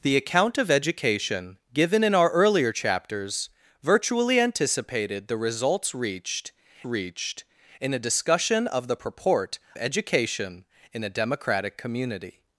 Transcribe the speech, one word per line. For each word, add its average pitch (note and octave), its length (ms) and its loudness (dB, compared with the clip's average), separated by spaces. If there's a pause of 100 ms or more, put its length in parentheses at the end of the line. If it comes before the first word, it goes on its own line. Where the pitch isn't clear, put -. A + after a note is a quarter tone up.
The C#3 140 4
account F#3 400 2
of A3+ 140 0
education G#2+ 840 0 (160)
given E3+ 300 2
in G#3 120 2
our E3+ 160 6
earlier F3 400 4
chapters G2+ 800 -4 (340)
virtually A#3 560 2
anticipated A#2 880 -2
the A#2 100 -2
results A#2 560 -2
reached G#2+ 580 -6 (320)
reached G2+ 600 -6 (360)
in C3+ 140 -2
a B2+ 40 -2
discussion E3+ 680 0
of B2 180 -2
the B2 100 0
purport A#2 640 -2 (200)
education A2+ 880 -2 (280)
in A2+ 120 -6
a G#2 40 -6
democratic A2 680 -2
community. A#2 640 -6 (180)